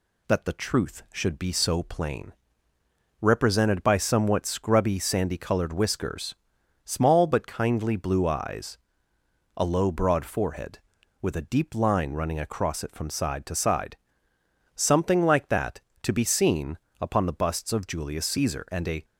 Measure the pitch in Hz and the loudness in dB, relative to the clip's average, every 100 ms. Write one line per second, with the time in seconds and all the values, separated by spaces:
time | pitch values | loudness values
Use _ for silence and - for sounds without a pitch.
0 | _ _ - 107 - - - 135 85 - | _ _ -2 0 0 -6 0 0 0 -6
1 | - - 98 76 90 87 - 85 85 - | -16 -4 -4 -2 -4 -2 0 0 -4 -6
2 | 78 62 - _ _ _ _ _ _ _ | -6 -6 -12 _ _ _ _ _ _ _
3 | _ _ 107 117 117 101 107 92 110 101 | _ _ 2 4 4 4 2 2 4 2
4 | - 117 107 104 - - - 110 104 95 | 2 2 2 0 -2 -8 2 4 4 -2
5 | - 98 92 87 - 95 85 82 107 - | -2 0 0 -4 -2 0 0 0 -2 -2
6 | 80 - - - _ _ _ _ - - | -6 -8 -12 -14 _ _ _ _ -12 2
7 | 127 165 170 123 - - 117 120 110 107 | 4 6 4 2 -2 -2 0 0 0 -2
8 | 92 95 87 76 - 53 - - _ _ | 0 2 2 -2 -6 -10 -12 -18 _ _
9 | _ _ _ _ _ - 90 90 98 82 | _ _ _ _ _ -2 0 2 2 2
10 | 92 85 - - 95 - 53 - _ _ | 2 2 0 -4 -4 -4 -12 -14 _ _
11 | _ _ 98 82 71 131 165 113 110 98 | _ _ -4 -4 -2 -2 0 0 2 2
12 | 73 73 80 78 73 - 87 76 78 - | 0 -2 -2 -4 -6 -2 -2 -2 -10 -8
13 | 78 - 76 69 - - 113 73 50 - | -8 -4 -4 -4 -6 -2 0 0 -4 -16
14 | _ _ _ _ _ _ _ - - 147 | _ _ _ _ _ _ _ -4 2 2
15 | 165 180 170 147 - 95 62 - _ _ | 4 2 4 2 2 -2 -2 -10 _ _
16 | - 107 117 - 190 82 69 85 _ _ | -2 0 0 2 2 2 -4 -10 _ _
17 | - - 90 80 85 - - 113 95 82 | -2 0 0 0 -2 -2 -4 -4 -4 -8
18 | 73 76 - - 135 73 - 90 82 80 | -6 -4 -4 0 -2 -2 -8 -6 -4 -6
19 | _ | _